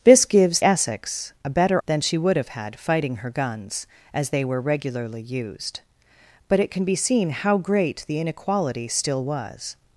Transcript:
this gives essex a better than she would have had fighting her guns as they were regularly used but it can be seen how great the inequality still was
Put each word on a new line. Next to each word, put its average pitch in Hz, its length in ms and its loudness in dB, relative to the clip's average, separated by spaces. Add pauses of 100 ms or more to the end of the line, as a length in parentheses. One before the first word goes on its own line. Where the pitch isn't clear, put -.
this 247 220 10
gives 185 380 4
essex - 680 -2 (140)
a 143 40 -4
better 180 360 2
than 151 160 -2
she - 160 -2
would 180 180 2
have 135 140 -2
had 107 280 -10
fighting 147 400 -2
her 120 120 -10
guns 113 580 -6 (260)
as 143 160 -4
they 139 140 -2
were 127 160 -2
regularly 123 640 -4
used 120 580 -8 (720)
but 196 100 4
it 202 100 0
can 185 140 -4
be 185 120 0
seen 214 340 0
how 202 260 0
great 190 500 0
the 151 140 -4
inequality 160 720 -4
still 131 340 -2
was 131 540 -8 (180)